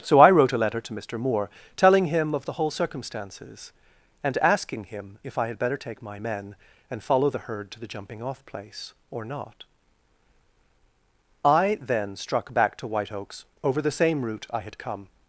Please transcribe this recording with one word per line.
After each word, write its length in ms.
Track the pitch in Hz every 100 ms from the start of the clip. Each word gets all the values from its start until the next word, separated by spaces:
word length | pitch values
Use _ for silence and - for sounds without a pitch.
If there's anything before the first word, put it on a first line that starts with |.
So 160 | - 143
I 120 | 165
wrote 220 | 185 131
a 40 | 120
letter 240 | 110 113
to 120 | -
Mister 260 | 107 - 113
Moore, 300 | 131 110 101 - - -
telling 300 | 190 196 175
him 260 | 165 156
of 120 | 147
the 80 | -
whole 180 | 147 156
circumstances, 1000 | - 170 143 - 113 98 - 107 107 - _ _ _ _ _
and 140 | 143 139
asking 460 | 160 202 - 117
him 320 | 95 104 101 98
if 140 | 135 131
I 100 | 117
had 120 | 110
better 180 | 123 139
take 240 | - 110
my 180 | 110 101
men 380 | 113 104 98 101 _ _ _
and 140 | 117
follow 260 | - 135 143
the 160 | 123 -
herd 240 | 107 101
to 80 | 110
the 80 | 110
jumping 360 | 107 101 110
off 220 | 123 131 -
place 480 | 101 104 - - _ _
or 140 | 113 110
not? 400 | 139 - _ - _ _ _ _ _ _ _ _ _ _ _ _ _ _ _ _ _
I 340 | 147 156 196 214 120
then 300 | 117 101 98
struck 380 | - 120 -
back 220 | 120 107 -
to 100 | 117
White 240 | 107 101
Oaks 340 | 104 101 - - _
over 180 | 147 135
the 100 | 147
same 320 | - 165 156
route 240 | 117 110 -
I 100 | 117
had 160 | 101 -
come. 320 | - 101 98 _